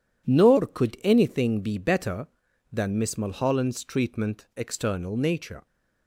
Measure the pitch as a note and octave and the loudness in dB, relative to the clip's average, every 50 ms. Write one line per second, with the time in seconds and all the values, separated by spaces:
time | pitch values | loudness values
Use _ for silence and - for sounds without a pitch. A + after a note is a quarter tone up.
0 | _ _ _ _ _ - B2+ D3 F#3+ A#3 C4 A3+ D#3+ - _ - C3 A2+ - - | _ _ _ _ _ 2 4 6 8 8 6 6 2 -4 _ -2 -2 -2 -2 -4
1 | - G3 A3 A#3+ G3 A#2+ - C#3 B2 A#2 A2+ G#2 F#2+ A2 G#2 F#2+ G2 - - F#3 | 0 4 4 4 4 2 0 -2 0 0 0 -2 -2 -4 -4 -2 0 0 -2 0
2 | - G#2+ F2+ G2 C#3+ _ _ _ _ _ _ _ _ _ - A2 G#2 G2 G2 G#2+ | -2 -4 -6 -6 -10 _ _ _ _ _ _ _ _ _ -4 -4 -2 -2 0 -2
3 | A2+ - - - A2 G2+ F#2+ - B2+ C3 C3+ C3+ B2+ B2+ A#2+ - - - - C3+ | -2 -2 -4 -6 -6 -6 -4 -2 -2 0 0 0 0 -2 -4 -6 -12 -4 -2 -2
4 | B2 A2+ - A#2 A2 G#2+ G#2+ - _ _ _ - A#2 - - - - A2 G2 F#2 | -2 -2 -2 -4 -4 -4 -4 -8 _ _ _ -12 -10 -10 -8 -4 -2 -2 -2 -2
5 | F2 F#2 G#2 A#2+ C#3 D#3+ F3 D#3 - - E2 C#2 _ _ _ _ _ _ _ _ | -4 -4 -4 -2 -2 -2 -2 -4 -8 -14 -16 -18 _ _ _ _ _ _ _ _
6 | _ | _